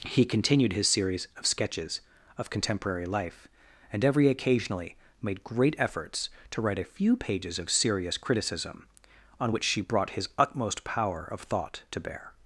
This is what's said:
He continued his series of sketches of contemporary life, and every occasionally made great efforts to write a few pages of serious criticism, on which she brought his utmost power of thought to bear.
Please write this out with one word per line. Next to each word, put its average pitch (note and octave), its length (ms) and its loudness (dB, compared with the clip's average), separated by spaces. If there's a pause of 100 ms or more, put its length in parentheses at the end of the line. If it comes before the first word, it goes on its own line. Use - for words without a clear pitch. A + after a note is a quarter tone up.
He B2+ 200 4
continued A#2 480 4
his G2 140 0
series F#2 400 0 (100)
of - 80 -16
sketches - 560 -2 (360)
of A#2+ 120 -8
contemporary G2 560 -2
life, F#2 420 -6 (460)
and G#2 100 0
every C#3 240 6
occasionally A2+ 680 0 (260)
made G2 220 -4
great B2+ 340 2
efforts - 520 -2 (220)
to - 100 -2
write G2+ 180 0
a F#2 40 -4
few A3 320 2
pages F#2 440 -4
of E2+ 100 -8
serious F#2+ 480 2
criticism, - 680 -2 (520)
on A#2+ 140 0
which A2+ 140 0
she - 160 0
brought G2 320 0
his - 260 -6
utmost B2 480 0
power F#2 460 -2
of - 120 -10
thought - 480 -4
to F#2 100 -6
bear. - 320 -10 (120)